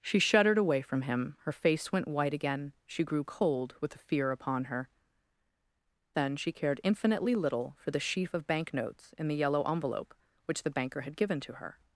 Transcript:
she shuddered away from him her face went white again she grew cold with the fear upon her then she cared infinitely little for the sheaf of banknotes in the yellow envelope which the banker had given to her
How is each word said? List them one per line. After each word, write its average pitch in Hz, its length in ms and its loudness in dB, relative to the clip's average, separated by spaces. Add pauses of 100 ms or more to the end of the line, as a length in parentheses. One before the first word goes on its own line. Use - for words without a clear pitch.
she - 180 2
shuddered 214 380 8
away 160 240 4
from 135 220 -2
him 127 380 -2
her 156 100 -4
face - 400 2
went 190 160 0
white 147 260 0
again 143 400 -4 (120)
she - 180 -4
grew 151 200 0
cold 131 560 0
with 147 120 -4
the - 80 -18
fear 139 320 0
upon 131 340 -2
her 127 240 -6 (1300)
then 143 220 0
she 165 160 -4
cared 143 300 -2
infinitely 220 520 2
little 139 440 -2
for - 120 -6
the - 80 -2
sheaf 185 340 -2
of 165 140 -4
banknotes 143 720 -4
in 156 80 -2
the 151 80 0
yellow 147 280 2
envelope 147 520 -2 (320)
which - 160 -4
the 151 80 -2
banker 131 300 -4
had 139 160 -10
given 196 240 0
to - 140 -12
her - 240 -12 (160)